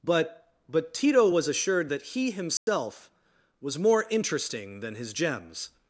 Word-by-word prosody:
But 165 Hz, 0 st, 0 dB, 0.2 s
but 160 Hz, 0 st, -1 dB
Tito 260 Hz, -7 st, +5 dB
was 170 Hz, -4 st, +2 dB
assured 170 Hz, +1 st, +1 dB
that 145 Hz, -1 st, -3 dB
he 255 Hz, 0 st, -3 dB
himself 190 Hz, -8 st, -3 dB, 0.5 s
was 140 Hz, +2 st, -5 dB
more 220 Hz, +3 st, +5 dB
interesting 145 Hz, -, -2 dB
than 115 Hz, -1 st, -8 dB
his 115 Hz, -1 st, -9 dB
gems. 110 Hz, -, -4 dB
165 Hz, 145 wpm, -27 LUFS, 140-195 Hz, 0.5 s, Tito